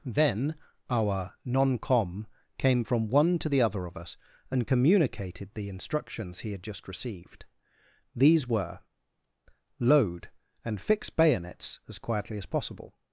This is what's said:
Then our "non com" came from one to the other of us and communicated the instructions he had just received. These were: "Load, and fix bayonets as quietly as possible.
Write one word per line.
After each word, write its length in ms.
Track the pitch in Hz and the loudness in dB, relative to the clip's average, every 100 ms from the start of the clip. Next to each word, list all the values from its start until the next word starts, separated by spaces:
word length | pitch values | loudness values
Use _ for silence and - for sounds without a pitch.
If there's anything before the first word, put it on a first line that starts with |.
Then 500 | 135 107 151 101 143 160 - _ - | -2 0 2 2 -2 -4 -16 _ -2
our 460 | 120 104 98 92 _ | 0 2 0 -4 _
"non 320 | 127 131 135 123 | -2 2 2 0
com" 500 | - 123 92 92 110 _ _ - | 2 2 2 -6 -10 _ _ -2
came 260 | 135 123 | 2 2
from 280 | 113 120 110 | 0 -2 2
one 280 | 135 165 170 | 2 2 0
to 100 | 156 | 0
the 120 | 139 | 2
other 240 | 113 98 | 2 0
of 120 | 87 85 | -6 -8
us 200 | 78 - _ _ _ | -12 -14 _ _ _
and 160 | 131 | -4
communicated 880 | 117 127 135 202 143 - 95 - 98 | 2 2 4 4 2 -2 -8 -8 -10
the 140 | - 101 | -8 -8
instructions 720 | 95 - 151 - - 92 87 | -8 -6 -6 -6 -10 -8 -8
he 120 | 110 | -8
had 100 | 98 | -8
just 260 | 107 101 - | -8 -10 -8
received. 580 | 90 123 95 - - - _ _ _ _ _ _ | -8 -8 -8 -16 -20 -20 _ _ _ _ _ _
These 320 | 117 143 165 120 | 4 6 6 2
were: 340 | 110 85 90 _ _ _ _ _ _ _ _ _ _ | -2 -2 -10 _ _ _ _ _ _ _ _ _ _
"Load, 480 | 120 147 98 87 - - _ _ | 2 4 2 -4 -14 -20 _ _
and 160 | 117 104 | -8 -6
fix 300 | - 214 - | -2 -2 0
bayonets 680 | - 160 107 87 - - - - | 2 4 4 -2 -8 -10 -10 -12
as 100 | 104 | -10
quietly 400 | - 110 - 107 | -4 -4 -4 -8
as 80 | - | -4
possible. 500 | 151 - 92 - _ _ | -4 -4 -8 -16 _ _